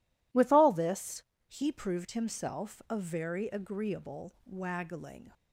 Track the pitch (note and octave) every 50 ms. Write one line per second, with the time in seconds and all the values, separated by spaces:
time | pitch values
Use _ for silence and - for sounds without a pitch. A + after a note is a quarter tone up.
0 | _ _ _ _ _ _ - B3 B3 B3 C#4+ D4 D#4 D4 G3 D#3+ E3 E3+ F#3+ -
1 | - - - - _ _ _ _ _ _ - - C4+ D4+ - - - G3+ F3 F3
2 | F3 - - A#3 A3+ A3 - - - - - C#3+ G3+ G#3+ - - - _ A3+ G#3+
3 | F#3 E3 E3 E3 D#3+ E3 F3 F#3 A3 - - G#3 F#3+ - G3+ G3 G#3+ G#3+ F3 D#3
4 | D3+ D3 C#3 D#3 - F3+ _ _ _ - F#3+ F#3 F#3 F3+ F3+ F3 F3 E3 F3 D3+
5 | D3 C#3 C#3 B2+ - F#3+ - _ _ _